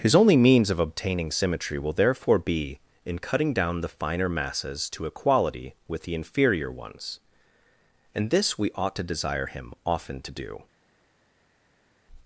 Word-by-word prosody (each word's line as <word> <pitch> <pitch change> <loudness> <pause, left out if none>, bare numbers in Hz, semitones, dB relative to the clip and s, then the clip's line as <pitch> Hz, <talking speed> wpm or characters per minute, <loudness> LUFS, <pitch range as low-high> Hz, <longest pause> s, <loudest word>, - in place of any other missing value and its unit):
His 110 - +5
only 215 -5 +9
means 125 -5 +7
of 90 - -2
obtaining 85 0 -2
symmetry 85 -5 -1
will 75 +2 -4
therefore - - +3
be, 75 -4 -4 0.3
in 85 -1 -6
cutting 145 +8 0
down 85 -5 -1
the 85 - -3
finer 85 +5 -3
masses 75 -4 -3
to - - -8
equality 65 +2 0
with - - -7
the 85 - -5
inferior 80 - +1
ones; 65 - -11 1.0
and 105 +1 -2
this 195 +4 +3
we 105 -1 -1
ought 95 - -3
to 100 - -4
desire 70 -5 -3
him - - -13
often 65 -1 -3
to - - -11
do. - - -11
85 Hz, 150 wpm, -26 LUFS, 75-105 Hz, 1.0 s, only